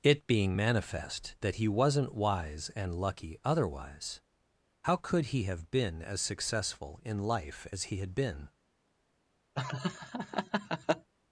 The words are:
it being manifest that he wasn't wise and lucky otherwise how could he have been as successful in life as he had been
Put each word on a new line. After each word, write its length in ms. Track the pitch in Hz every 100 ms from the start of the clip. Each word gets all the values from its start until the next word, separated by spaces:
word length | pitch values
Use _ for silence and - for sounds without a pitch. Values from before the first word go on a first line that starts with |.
it 220 | 143 147
being 320 | - 113 98
manifest 800 | 92 110 117 - 85 - - - -
that 160 | 104 104
he 100 | 110
wasn't 480 | 104 139 143 131
wise 540 | 107 101 95 78 76 -
and 240 | - 95
lucky 440 | 85 95 - 80 80
otherwise 800 | 131 165 98 67 67 73 - - _ _ _ _ _ _ -
how 80 | 175
could 300 | - 175 -
he 160 | 135
have 260 | 98 87 82
been 300 | 131 107 80
as 220 | 80 98
successful 800 | - 98 - 113 107 - 73 80
in 160 | 113 104
life 480 | 104 117 78 - -
as 120 | 98
he 140 | - 95
had 160 | 95
been 360 | 92 135 73 71 _ _ _ _ _ _ _ _ _ _ 139 131 131 170 - - 240 - - - 202 - 165 - 160 _ _ _